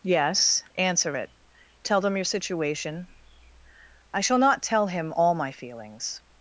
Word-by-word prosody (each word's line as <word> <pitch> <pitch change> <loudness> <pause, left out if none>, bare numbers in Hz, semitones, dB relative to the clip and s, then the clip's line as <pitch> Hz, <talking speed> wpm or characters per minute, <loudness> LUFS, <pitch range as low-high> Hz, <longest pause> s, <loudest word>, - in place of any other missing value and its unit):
"Yes, 180 -2 +4
answer 185 -1 +1
it. - - -7 0.5
Tell 200 -2 +2
them 200 0 -1
your 190 - -2
situation." 170 -2 -4 1.1
"I 195 - 0
shall 255 +6 +3
not 270 +1 +4
tell 215 -2 +1
him 170 -4 -5
all 170 +1 +4
my 150 -4 -4
feelings." 115 -3 -10
175 Hz, 140 wpm, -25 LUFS, 150-195 Hz, 1.1 s, Yes